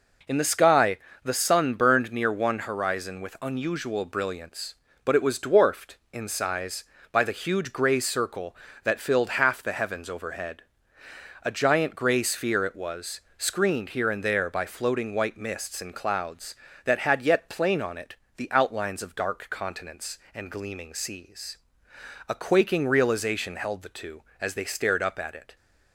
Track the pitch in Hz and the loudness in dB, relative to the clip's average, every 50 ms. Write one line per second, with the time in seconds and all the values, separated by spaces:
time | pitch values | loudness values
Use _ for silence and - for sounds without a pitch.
0 | _ _ _ _ - - 135 143 151 - - - 165 165 160 143 120 104 95 - | _ _ _ _ -6 -2 0 0 0 0 4 6 6 8 8 8 6 4 2 -4
1 | - - - - _ 127 123 - - - 170 175 160 131 120 101 123 127 131 127 | -8 -20 -20 -8 _ -4 -2 -2 2 4 4 4 4 2 2 4 6 6 6 6
2 | 120 113 117 117 117 113 107 101 113 117 113 107 - 117 107 101 98 95 95 95 | 4 0 -2 0 0 0 2 2 2 0 0 0 -4 -6 -4 -2 0 0 0 -2
3 | 90 95 92 92 95 95 - - - 135 131 127 131 165 170 156 - 127 107 104 | -4 -8 -10 -8 -10 -10 -10 -8 -8 -6 -4 -4 -2 -2 -4 -4 -4 -4 -2 -2
4 | 95 87 - 101 98 95 92 85 82 80 _ - - - - _ _ _ _ _ | -4 -2 -4 -2 -2 -2 -4 -8 -12 -14 _ -12 -12 -12 -14 _ _ _ _ _
5 | _ - 139 143 - 139 120 - - 131 160 208 180 104 85 - - - - _ | _ 4 4 4 4 2 0 -2 0 6 8 8 8 8 2 -2 -16 -20 -20 _
6 | _ _ - 120 110 101 - - 101 92 92 90 92 92 - - - _ _ - | _ _ -10 -10 -8 -6 -4 -4 -2 -2 -2 -4 -6 -6 -10 -12 -12 _ _ -20
7 | - _ - 113 120 110 101 - - 165 185 196 175 127 - - 131 135 135 131 | -20 _ 2 2 2 2 -2 -4 -2 -2 0 0 -2 -4 -2 0 2 4 4 2
8 | 123 - - 127 117 - - 101 90 85 _ - - - - - _ 113 107 - | 2 0 0 -2 -2 -2 -4 -8 -10 -10 _ -16 -20 -20 -20 -4 _ -2 -2 0
9 | - - 135 123 120 - - 135 135 131 123 - - 110 92 - 113 98 95 85 | 0 2 4 4 4 2 2 4 4 4 2 0 -6 -6 -2 -2 -4 -4 -4 -10
10 | 85 92 90 85 90 85 85 92 87 85 82 - _ _ _ _ _ _ _ - | -8 -10 -10 -8 -8 -10 -8 -8 -8 -8 -10 -12 _ _ _ _ _ _ _ -20
11 | - - - - - - - - - 117 104 - 139 139 147 160 160 143 - - | -20 -20 -20 -18 -20 -20 -20 -8 -8 -6 -2 2 4 4 4 4 2 0 -2 0
12 | 127 127 123 127 117 - - - - 117 113 101 95 95 - 92 92 85 85 87 | 2 2 2 2 2 0 -4 -2 -2 0 0 0 0 -2 -4 -6 -6 -6 -6 -8
13 | 87 - - - _ _ _ _ - - - 180 196 196 165 123 101 90 - 131 | -8 -12 -12 -12 _ _ _ _ -6 -4 0 0 0 2 2 -2 -4 -6 -4 -2
14 | 117 110 107 101 98 107 104 101 92 87 - 92 92 - - - 120 120 127 123 | 0 0 -2 0 0 2 2 2 0 0 -2 -4 -4 -4 -6 -2 0 0 0 0
15 | 117 110 101 107 110 110 - 107 104 110 104 - - - - - 92 90 87 - | -2 -2 0 0 0 -2 -2 -8 -8 -8 -6 -6 -8 -10 -8 -10 -10 -10 -12 -6
16 | - 107 101 95 87 82 82 85 - - - _ - - - - _ 131 123 - | -2 -2 -2 -2 -2 -6 -10 -14 -16 -16 -16 _ -20 -20 -20 -6 _ 0 0 2
17 | - 147 139 135 120 147 170 - _ _ - - 165 185 196 156 110 87 85 87 | 4 2 2 2 4 2 2 2 _ _ -4 -2 0 0 0 0 -2 -6 -8 -10
18 | - _ - _ _ _ _ - 127 - - 131 131 - 113 107 101 101 95 92 | -14 _ -18 _ _ _ _ -12 -8 2 2 2 2 2 0 -4 -4 -4 -4 -8
19 | 104 87 _ - 90 95 101 _ - - - - 98 95 - - 92 80 78 76 | -10 -10 _ -4 -2 -2 -4 _ -10 -12 -8 -6 -6 -8 -8 -10 -14 -14 -14 -12
20 | - - - - _ - _ 110 101 92 - 101 101 101 98 90 85 80 - - | -12 -12 -12 -12 _ -16 _ -12 -12 -10 -8 -8 -8 -8 -8 -10 -12 -12 -10 -8
21 | - - 101 90 87 - 101 - - - - _ _ _ _ _ _ _ - - | -8 -8 -10 -12 -16 -18 -18 -14 -14 -14 -14 _ _ _ _ _ _ _ -20 -20
22 | - - - - - - - - - - 180 190 - - 185 170 147 127 131 135 | -18 -18 -18 -18 -8 -8 -8 -8 0 4 4 4 6 4 0 0 2 4 6 6
23 | 131 120 113 104 107 107 110 107 - 95 87 - - 107 104 92 92 90 _ - | 6 6 4 0 0 -2 -2 -2 -4 -8 -8 -6 -6 -6 -6 -6 -10 -16 _ -14
24 | - 82 78 76 _ _ _ _ 95 98 90 101 95 - - - - 110 95 90 | -14 -12 -14 -16 _ _ _ _ -6 -4 -4 -4 -6 -6 -6 0 2 2 2 2
25 | 95 95 - - 82 78 - 76 - - - _ _ _ _ _ _ _ | 0 -2 -2 -4 -10 -10 -10 -14 -20 -20 -20 _ _ _ _ _ _ _